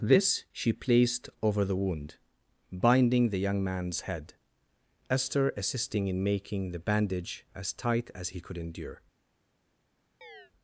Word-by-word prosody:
This 195 - +5
she 115 - 0
placed 120 0 +3
over 105 -1 +3
the 95 -1 -1
wound, 90 -6 -3 0.6
binding 120 +4 +5
the 95 - -1
young 100 +1 0
man's 90 -2 -2
head, 80 -5 -7 0.8
Esther 135 +1 +2
assisting 100 0 -1
in 95 0 -1
making 100 -1 -2
the 85 - -6
bandage 95 -1 -1
as 100 0 -4
tight 120 -1 -1
as 90 0 -5
he 90 -2 -9
could 90 0 -10
endure. 85 -1 -9
100 Hz, 130 wpm, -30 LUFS, 95-120 Hz, 0.8 s, This